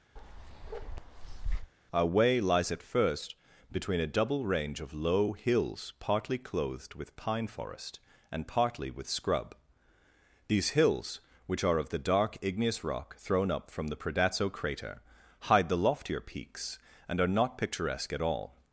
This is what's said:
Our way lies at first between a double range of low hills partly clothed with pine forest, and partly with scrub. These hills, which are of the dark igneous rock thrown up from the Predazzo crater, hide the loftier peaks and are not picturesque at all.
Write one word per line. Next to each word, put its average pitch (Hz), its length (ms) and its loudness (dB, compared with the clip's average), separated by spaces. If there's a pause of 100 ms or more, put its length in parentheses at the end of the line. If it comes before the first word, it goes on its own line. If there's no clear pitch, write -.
(1900)
Our 87 140 4
way 117 340 6
lies 90 300 4
at 82 140 -4
first 90 500 0 (380)
between 92 280 0
a 80 160 -2
double 123 300 0
range 76 340 0
of 76 140 -8
low 90 380 2
hills 101 680 0
partly 107 400 -2
clothed 71 560 -4
with - 220 -10
pine 110 320 -4
forest, - 520 -12 (320)
and 80 140 -4
partly 117 440 0
with 65 180 -10
scrub. - 480 -2 (920)
These 107 220 4
hills, 113 500 2 (260)
which 92 180 -2
are 85 140 4
of 73 120 -2
the 85 80 -2
dark 95 440 2
igneous 104 420 -2
rock 65 320 -6
thrown 95 340 0
up 73 200 -2
from 78 180 -4
the 76 80 -4
Predazzo 92 540 0
crater, 65 520 -6 (380)
hide 98 280 6
the 90 80 2
loftier 90 440 0
peaks - 580 -12 (280)
and 90 140 -2
are 90 60 6
not 110 320 0
picturesque 78 540 -4
at 76 80 -4
all. 65 380 -2 (140)